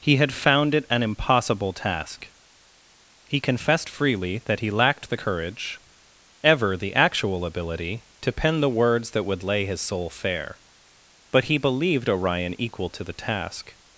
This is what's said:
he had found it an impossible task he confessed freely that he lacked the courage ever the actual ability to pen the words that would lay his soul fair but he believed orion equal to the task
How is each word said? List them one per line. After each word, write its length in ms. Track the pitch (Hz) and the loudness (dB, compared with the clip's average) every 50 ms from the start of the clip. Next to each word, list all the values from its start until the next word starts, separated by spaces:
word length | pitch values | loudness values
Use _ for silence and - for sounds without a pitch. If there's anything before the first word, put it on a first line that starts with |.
he 160 | - 151 143 | 4 4 4
had 160 | 131 147 139 127 | 4 4 0 0
found 400 | - - 151 139 143 147 147 143 | 2 4 4 6 6 4 4 2
it 120 | 151 143 - | 0 0 2
an 140 | 120 120 120 | 0 2 2
impossible 680 | 110 104 - - - 131 123 - - 113 101 104 95 90 | 0 -2 -2 2 4 4 4 4 2 -2 0 -2 -4 -4
task 580 | - - 104 87 80 78 - - - - - - - _ _ _ _ _ _ _ _ _ _ _ _ _ _ _ _ _ | -4 -4 -2 -2 -2 -6 -8 -12 -16 -18 -20 -20 -20 _ _ _ _ _ _ _ _ _ _ _ _ _ _ _ _ _
he 160 | - 147 143 | -4 -4 0
confessed 480 | - - 127 120 - - 156 160 - | 0 0 0 2 2 2 2 2 0
freely 520 | - - - 147 139 120 98 90 90 92 117 - | -8 -4 0 2 2 2 2 0 -2 -4 -4 -2
that 140 | - 107 - | -2 -2 0
he 120 | 117 107 | 0 -2
lacked 400 | 101 107 120 135 143 - - - | 2 4 4 4 4 0 -4 -8
the 60 | 120 | -8
courage 680 | - - 110 92 85 82 87 107 - - - - - - - _ _ _ _ _ _ _ _ _ _ | -4 -2 -2 -2 -2 -4 -6 -8 -8 -10 -12 -12 -14 -18 -20 _ _ _ _ _ _ _ _ _ _
ever 340 | - 151 160 135 113 98 95 | 4 4 4 4 2 0 0
the 180 | 87 104 98 - | -2 -4 -2 2
actual 500 | 135 151 180 - - - 101 95 90 87 | 2 2 4 2 -2 -2 -2 -2 -2 -4
ability 600 | 85 80 90 85 82 82 82 85 85 104 113 - _ - _ | -4 -4 -4 -4 -4 -6 -6 -6 -6 -8 -8 -12 _ -20 _
to 100 | - 131 | -4 -4
pen 300 | - - - 160 160 156 | -2 0 0 0 2 2
the 100 | 143 139 | 0 0
words 400 | 120 110 120 120 117 117 113 - | 2 4 4 4 4 0 -2 -2
that 140 | - 110 95 | -4 -2 -2
would 180 | 98 98 87 | -2 -4 -2
lay 240 | 90 95 101 104 98 | -2 -2 0 0 0
his 140 | 98 110 101 | -2 -4 -4
soul 280 | - - 104 90 87 82 | -4 -4 -4 -4 -4 -6
fair 520 | - - - 98 90 80 71 - - - _ _ _ _ _ _ _ _ _ _ _ _ _ _ | -8 -4 -4 -4 -2 -4 -6 -8 -12 -16 _ _ _ _ _ _ _ _ _ _ _ _ _ _
but 120 | - 131 - | 2 2 4
he 140 | - 156 143 | 4 -2 0
believed 500 | 131 139 127 131 160 185 160 131 117 113 | 2 0 0 0 0 0 0 0 2 0
orion 460 | 101 92 92 92 87 87 87 87 87 - | 0 2 2 0 0 0 -2 -4 -4 -4
equal 300 | 117 117 - - 92 87 | -6 -6 -4 -6 -6 -6
to 120 | - - | -6 -8
the 100 | 92 - | -10 -10
task 600 | 85 - - - 110 98 85 85 - - - - - - _ - _ | -10 -8 -4 -4 -4 -4 -4 -6 -10 -12 -14 -16 -20 -20 _ -20 _